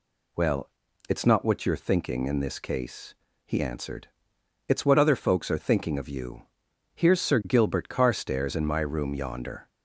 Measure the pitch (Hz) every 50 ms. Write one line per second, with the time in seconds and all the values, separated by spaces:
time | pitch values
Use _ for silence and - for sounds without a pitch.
0 | _ _ _ _ _ _ _ - 85 78 71 69 - _ _ _ _ _ _ _
1 | - - - - - 120 113 98 - 110 104 - - - 80 71 _ - 98 87
2 | - - 62 64 65 67 71 71 69 67 - - - - 76 65 62 62 - -
3 | - - - _ _ _ _ _ _ _ - 92 76 64 60 57 - - 60 55
4 | - _ _ _ _ _ _ _ _ _ _ _ _ - 131 - - 143 139 139
5 | 147 151 135 - - 113 92 87 - - 82 76 - - 120 98 - 85 73 69
6 | 65 76 69 65 62 62 57 57 - _ _ _ _ _ _ _ _ _ _ -
7 | - 165 185 170 - - 147 117 101 - - 120 110 95 - 90 - - - -
8 | 127 123 110 - - - 67 65 69 69 71 80 78 76 76 78 78 73 73 78
9 | 71 69 71 69 69 64 60 62 62 62 53 - - _ _ _